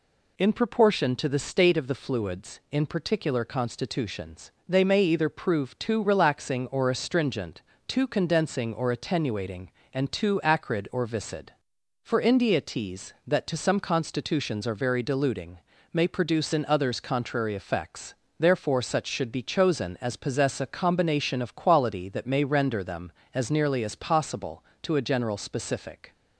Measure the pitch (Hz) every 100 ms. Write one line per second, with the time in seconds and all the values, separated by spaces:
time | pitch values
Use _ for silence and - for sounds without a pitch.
0 | _ _ _ _ 196 - 240 - 220 -
1 | 135 127 147 139 - - 180 160 127 135
2 | - 123 101 90 - - _ 147 151 170
3 | - 214 156 123 113 139 120 - 131 -
4 | 104 - 82 82 - _ - 185 190 196
5 | 185 160 156 - - 160 131 - - 220
6 | 202 196 160 143 - 127 127 135 127 127
7 | - 175 147 110 87 - _ _ - 254
8 | 262 208 175 165 156 - 113 101 123 120
9 | - 175 147 104 95 90 92 _ _ 131
10 | 135 - 208 196 156 160 - 110 98 127
11 | 117 113 - 80 - _ _ _ _ _
12 | - 220 208 254 233 160 - 131 101 92
13 | - - - 139 - 160 - 202 - 165
14 | 156 - - 151 - 107 113 104 131 123
15 | 123 135 139 98 85 90 _ _ _ 165
16 | 175 - 165 160 151 151 143 147 135 117
17 | - 127 117 123 110 101 - 101 80 -
18 | - - _ _ 160 180 - 131 - 131
19 | - - 127 127 - - 185 156 90 90
20 | 123 - 151 131 139 - 139 - 180 180
21 | 165 147 - 131 123 - - 160 120 95
22 | 92 110 117 135 139 143 139 110 92 85
23 | 87 _ _ 131 117 151 147 131 107 -
24 | - 160 151 107 85 78 _ _ - 151
25 | 123 131 117 104 - 123 - 117 - -
26 | - _ _